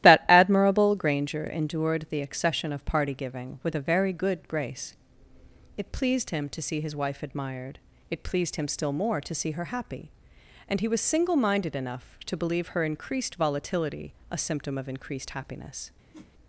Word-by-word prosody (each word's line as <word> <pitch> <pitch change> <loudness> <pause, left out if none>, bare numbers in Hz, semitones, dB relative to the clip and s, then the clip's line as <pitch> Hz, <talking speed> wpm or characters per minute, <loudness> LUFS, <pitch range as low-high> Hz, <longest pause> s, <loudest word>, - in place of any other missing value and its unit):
That 165 -4 +12
admirable 195 +3 +8
Granger 150 -3 0
endured 160 0 -2
the 150 -2 -2
accession 155 +2 -1
of 140 0 -8
party 145 -3 +1
giving 130 -1 -8
with 165 +1 -2
a 155 - -1
very 180 +6 +2
good 185 +1 -2
grace. 145 -5 -5 0.8
It 205 - -7
pleased 255 -2 0
him 150 -4 -3
to 160 - -8
see 150 +3 -2
his 150 -1 -5
wife 140 -1 -3
admired; 135 -2 -7 0.3
it 165 - -6
pleased 180 -3 -1
him 145 -3 -3
still 150 -2 -1
more 210 +4 0
to 160 +3 -7
see 155 +2 -1
her 175 +3 -5
happy; 245 +3 -7 0.6
and 200 -1 +1
he 225 - 0
was 230 -1 +1
single 340 +2 +3
minded 200 - +2
enough 125 -2 -7
to 185 - -3
believe 170 +1 -2
her 170 -2 0
increased 220 - -4
volatility 150 - -2 0.2
a - - -4
symptom 145 -3 -3
of 135 0 -7
increased 135 +1 -8
happiness. 135 -1 -10
155 Hz, 170 wpm, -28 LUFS, 140-185 Hz, 0.8 s, That